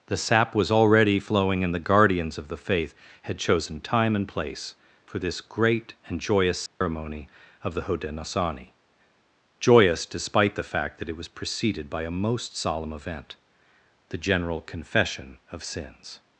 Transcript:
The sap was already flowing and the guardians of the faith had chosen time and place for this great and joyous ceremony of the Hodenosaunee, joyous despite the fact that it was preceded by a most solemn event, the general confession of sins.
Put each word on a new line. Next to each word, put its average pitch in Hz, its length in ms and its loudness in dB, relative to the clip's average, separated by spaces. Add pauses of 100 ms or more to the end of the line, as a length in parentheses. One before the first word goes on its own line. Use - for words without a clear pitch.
The 98 100 -2
sap 113 380 2
was 92 160 2
already 110 480 6
flowing 95 440 2
and 87 120 0
the 85 120 -6
guardians 95 520 4
of 76 80 -14
the 78 100 -8
faith 85 380 -2 (280)
had 90 140 -6
chosen 80 440 -2
time 113 340 0
and 101 120 -2
place - 500 -8 (300)
for 95 140 -8
this 90 240 -4
great 113 520 -2 (140)
and 85 120 -4
joyous 95 400 2
ceremony 78 680 -6 (360)
of 90 100 -4
the 82 80 -4
Hodenosaunee, 80 920 -6 (880)
joyous 104 460 6
despite 104 480 0
the - 160 -6
fact 78 300 -6
that 78 100 -8
it 80 60 -6
was 80 120 -12
preceded 80 600 -6
by 80 140 -6
a 82 80 -6
most 107 440 -4
solemn 80 360 -4
event, 78 440 -12 (760)
the 95 80 -6
general 85 440 0
confession 78 880 -4
of 82 140 -12
sins. - 560 -12 (200)